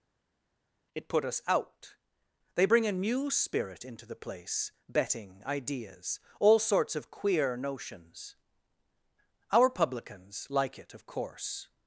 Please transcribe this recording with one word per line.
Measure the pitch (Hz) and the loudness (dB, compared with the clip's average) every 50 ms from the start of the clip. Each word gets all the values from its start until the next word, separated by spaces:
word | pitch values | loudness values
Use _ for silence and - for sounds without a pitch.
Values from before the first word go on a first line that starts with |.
| _ _ _ _ _ _ _ _ _ _ _ _ _ _ _ _ _ _ _ | _ _ _ _ _ _ _ _ _ _ _ _ _ _ _ _ _ _ _
It | 156 - | -12 -8
put | _ - 156 135 | _ 0 0 0
us | 127 - - _ | 0 -6 -4 _
out. | - 185 151 - - _ _ - - - _ _ _ _ _ _ _ _ _ _ _ _ | 2 2 2 0 -2 _ _ -20 -20 -20 _ _ _ _ _ _ _ _ _ _ _ _
They | - 190 | 2 4
bring | 170 220 233 226 | 6 6 4 4
a | 214 | 2
new | 190 180 190 214 240 269 285 285 | 0 0 0 0 0 0 0 -2
spirit | - - - - - 131 107 95 95 - - | -2 -2 -2 0 0 -2 -2 -2 -8 -12 -12
into | 131 120 107 117 | -12 -12 -14 -10
the | 107 113 | -12 -12
place; | - - 120 98 87 87 - - - - - _ _ _ - | -8 -8 -8 -8 -8 -8 -8 -6 -6 -6 -8 _ _ _ -2
betting, | 120 156 131 - - 117 104 95 92 95 - | 0 0 0 0 -4 -8 -8 -12 -18 -12 -6
ideas, | 131 143 143 123 120 143 127 110 95 90 90 - - - - _ _ - - | -6 -6 -4 -4 -4 -6 -4 -6 -8 -12 -12 -10 -10 -10 -10 _ _ -4 6
all | - 208 220 220 | 8 8 8 8
sorts | - - 214 180 151 - - | 6 2 2 2 2 2 -2
of | 156 120 _ | -6 -6 _
queer | - - - 202 185 160 143 131 123 123 | -14 -2 0 2 4 4 2 2 0 -2
notions. | 131 139 139 127 - - 117 90 82 85 90 - - - - _ _ _ _ _ _ _ _ _ _ _ _ _ _ _ _ _ _ _ _ _ _ _ | -4 -4 -6 -6 -10 -12 -12 -14 -16 -20 -18 -16 -16 -16 -18 _ _ _ _ _ _ _ _ _ _ _ _ _ _ _ _ _ _ _ _ _ _ _
Our | - 226 254 254 | 6 6 6 6
publicans | 254 - 175 135 127 117 - - 107 92 92 101 101 - - - | 4 2 0 0 0 -8 -8 -10 -16 -16 -16 -14 -14 -14 -10 -2
like | 139 139 139 127 - - | 0 0 0 -2 -6 -14
it, | - - - | -18 -16 -18
of | 107 _ | -18 _
course. | - - 139 113 92 - - - - - - - _ _ _ _ | -8 -6 -6 -6 -6 -8 -12 -10 -10 -10 -12 -14 _ _ _ _